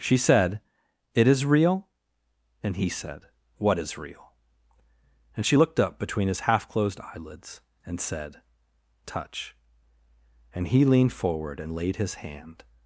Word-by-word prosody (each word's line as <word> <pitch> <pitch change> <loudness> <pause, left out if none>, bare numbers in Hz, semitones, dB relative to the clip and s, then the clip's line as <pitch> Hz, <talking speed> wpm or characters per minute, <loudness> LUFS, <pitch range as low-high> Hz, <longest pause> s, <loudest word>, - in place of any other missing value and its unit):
She 130 - +3
said," 100 -5 +4 0.5
It 115 +1 +5
is 135 +1 +5
real?" 170 +7 +3 0.8
And - - -3
he - - -1
said," - - -9 0.3
What 105 -3 +2
is 80 -3 -6
real?" - - -16 1.0
And 110 - -3
she 145 - +4
looked 160 +3 +5
up - - +1
between 100 -3 -2
his 95 - -4
half 115 -3 +2
closed 105 -3 -2
eyelids, - - -15 0.3
and 85 0 -7
said," 75 -4 -7 0.6
Touch." - - -9 1.0
And 90 -1 -4
he 130 +4 +5
leaned 130 -2 +5
forward 80 -5 -4
and 80 +1 -8
laid 90 +3 -3
his 105 -4 -5
hand 75 +1 -15
105 Hz, 145 wpm, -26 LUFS, 85-130 Hz, 1.0 s, It